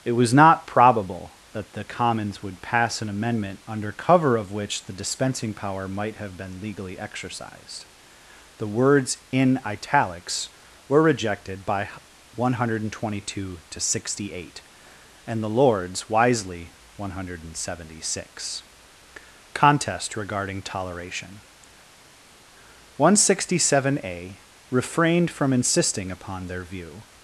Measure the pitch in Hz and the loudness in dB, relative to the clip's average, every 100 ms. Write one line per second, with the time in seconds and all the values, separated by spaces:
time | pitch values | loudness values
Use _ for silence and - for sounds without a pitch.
0 | 120 117 120 135 160 - - - 123 113 | 0 2 6 8 8 8 2 6 8 6
1 | 92 87 85 - - 110 98 107 101 - | -2 -10 -12 -18 -12 -12 -10 -12 -12 0
2 | 120 113 104 95 101 90 - 120 117 - | 0 2 -4 -8 -12 -12 -2 0 0 -2
3 | 110 101 117 117 98 95 - 110 104 - | -6 -4 -2 -2 -4 -10 -10 -8 -8 -6
4 | - 175 151 117 95 104 104 - - 92 | 2 4 4 0 -2 -6 -6 -8 -10 -10
5 | - - 131 127 113 101 101 95 95 98 | -8 -2 -2 -2 -6 -6 -6 -6 -6 -6
6 | 107 107 104 90 95 92 107 101 92 87 | -6 -8 -12 -10 -12 -10 -10 -8 -10 -10
7 | 101 - 90 - 64 - - - - - | -12 -12 -12 -14 -16 -18 -18 -18 -18 -20
8 | - - - - - - 107 107 131 143 | -20 -20 -20 -20 -20 -10 -4 4 6 6
9 | 127 - - 131 131 131 107 104 - 143 | 4 -6 -2 2 4 2 -2 -8 2 2
10 | 104 87 - - - - - - - 143 | 2 -4 -8 -8 -8 -14 -20 -20 2 4
11 | 160 131 107 101 - 95 95 101 101 - | 6 4 0 -2 -6 -8 -4 -2 -4 -10
12 | - - - - 123 113 120 110 107 - | -20 -20 -16 -2 0 0 0 -2 -4 -6
13 | 110 101 - - 95 87 - 85 - 92 | -6 -6 -6 -8 -8 -12 -16 -6 -4 -4
14 | - - 101 90 80 - - - - - | -4 -8 -8 -8 -12 -18 -20 -20 -20 -20
15 | - - - 113 107 110 139 104 90 92 | -20 -18 -6 -4 0 4 4 4 -2 -8
16 | - 110 123 117 95 87 82 - - - | 0 4 4 2 -4 -12 -14 -20 -20 -10
17 | 101 90 90 87 82 82 - 87 80 80 | -8 -8 -10 -10 -12 -10 -8 -10 -12 -10
18 | - 98 - - - - - - - - | -8 -8 -10 -12 -10 -10 -14 -20 -20 -20
19 | - - - - - - 147 143 - 90 | -20 -20 -20 -20 -14 4 6 6 0 -6
20 | - 110 98 101 98 98 - 98 92 87 | -8 -8 -6 -4 -4 -6 -8 -8 -8 -8
21 | 90 - 92 101 - - - - - - | -10 -10 -12 -18 -20 -20 -20 -20 -20 -20
22 | - - - - - - - - - - | -20 -20 -20 -20 -20 -20 -20 -20 -20 4
23 | 147 196 - 190 - 175 - 143 135 139 | 6 6 4 2 2 0 4 4 2 -2
24 | 92 87 90 98 - - - 127 - - | -4 -10 -12 -16 -20 -20 -2 -2 0 0
25 | 165 170 170 - 139 127 123 175 - - | 4 4 2 0 2 2 4 2 2 -2
26 | 92 90 - 95 92 90 90 92 82 87 | -6 -10 -10 -10 -8 -8 -8 -12 -12 -16
27 | - - | -20 -20